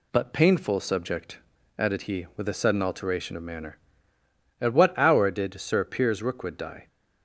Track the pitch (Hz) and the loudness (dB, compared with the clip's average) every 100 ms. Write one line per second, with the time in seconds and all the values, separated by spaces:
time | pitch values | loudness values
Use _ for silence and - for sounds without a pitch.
0 | _ 120 - - 170 185 - 98 - 92 | _ 0 0 4 4 4 0 -4 -2 -4
1 | 85 85 - - _ _ _ - 107 98 | -4 -8 -8 -20 _ _ _ -4 -2 -2
2 | - 95 85 - 101 98 117 101 92 - | -4 -8 -8 -8 -6 0 0 2 -2 -4
3 | 95 90 - 90 85 82 78 - _ _ | -4 -4 -6 -10 -10 -10 -12 -16 _ _
4 | _ _ _ _ _ _ 120 127 180 - | _ _ _ _ _ _ 2 6 4 6
5 | 147 139 101 95 98 92 - 107 92 - | 4 4 2 0 -6 -6 -2 -2 -2 -2
6 | 123 101 120 - 90 78 80 - - _ | -2 0 -4 -6 -10 -8 -12 -12 -20 _
7 | _ _ | _ _